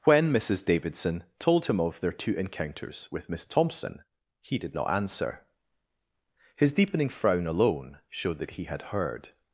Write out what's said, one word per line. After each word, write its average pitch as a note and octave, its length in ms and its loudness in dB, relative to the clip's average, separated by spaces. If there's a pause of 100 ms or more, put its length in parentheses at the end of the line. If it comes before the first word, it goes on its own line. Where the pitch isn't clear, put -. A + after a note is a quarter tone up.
When D#3 280 6
Missus A2 320 2
Davidson E2+ 600 0 (120)
told E3+ 300 2
him G#2+ 120 2
of E2 200 -2
their F2 120 0
two - 220 -2
encounters - 800 -6
with D#2 160 -8
Miss E2+ 160 -4
Thompson - 580 -2 (380)
he - 180 -6
did D#2+ 160 -8
not D2+ 160 -4
answer. F#2+ 520 -2 (1120)
His C#3+ 160 4
deepening D#3+ 380 2
frown F2+ 360 2
alone D#2+ 520 0 (100)
showed E2 300 -4
that D#2 140 -6
he F2 120 -10
had D#2 300 -8
heard. D2+ 380 -4 (220)